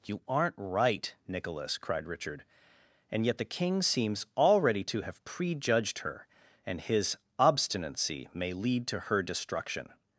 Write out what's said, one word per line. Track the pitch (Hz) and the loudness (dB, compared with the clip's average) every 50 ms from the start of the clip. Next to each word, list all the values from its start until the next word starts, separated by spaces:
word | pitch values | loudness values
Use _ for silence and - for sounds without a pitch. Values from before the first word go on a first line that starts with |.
| _ | _
"You | - 104 - _ | -6 -8 -8 _
aren't | - 131 143 170 175 - | -2 2 2 2 0 -2
right, | - 101 95 92 98 120 127 107 92 - - - _ _ | -6 -6 -2 2 4 4 4 4 2 -4 -10 -12 _ _
Nicholas," | - 92 90 - 92 82 73 71 71 - | -4 -4 -4 -4 -4 -6 -6 -4 -6 -6
cried | - - - 85 78 80 | -6 -2 -2 -2 -2 -2
Richard; | 80 85 - - 80 73 73 - _ _ _ _ _ _ _ _ _ _ _ _ _ | -6 -8 -6 -6 -8 -8 -10 -14 _ _ _ _ _ _ _ _ _ _ _ _ _
"and | - 110 110 | -2 0 0
yet | 120 117 | 0 0
the | - 117 | -2 -6
King | - - - 175 180 190 190 | -8 -4 -2 -2 0 0 0
seems | 185 - - 135 113 107 107 104 - _ _ | 0 2 2 2 2 0 0 -4 -6 _ _
already | - 147 180 214 202 165 123 107 101 95 | 4 6 6 6 6 6 2 2 2 -2
to | - - 107 | -2 -4 -4
have | 95 - - - _ | -4 -6 -10 -12 _
prejudged | - - - 180 175 170 143 - - 113 117 110 - - - | -14 -6 -4 -2 -2 -2 -2 2 4 4 4 4 0 -6 -6
her, | - 78 - - - _ _ _ _ - _ _ _ | -8 -8 -10 -10 -16 _ _ _ _ -20 _ _ _
and | 95 92 80 | -6 -6 -6
his | - - 113 107 98 - - _ _ _ _ | -2 2 2 2 2 0 -4 _ _ _ _
obstinacy | - 131 156 151 - - - - 95 85 73 69 - - - 78 69 64 - - | 6 6 6 6 4 -2 -2 -2 -4 -4 -4 -4 -4 -4 -4 -4 -8 -10 -10 -4
may | 87 90 90 90 | -4 -2 -2 -2
lead | 92 104 123 127 123 120 | -2 0 0 0 0 -2
to | - 117 92 | -4 -6 -6
her | - - 110 101 | -2 0 0 0
destruction." | 90 87 87 - - - 92 82 - - - 76 - - - _ _ _ _ | 0 0 -4 -6 -4 -4 -4 -4 -4 -4 -6 -8 -8 -10 -18 _ _ _ _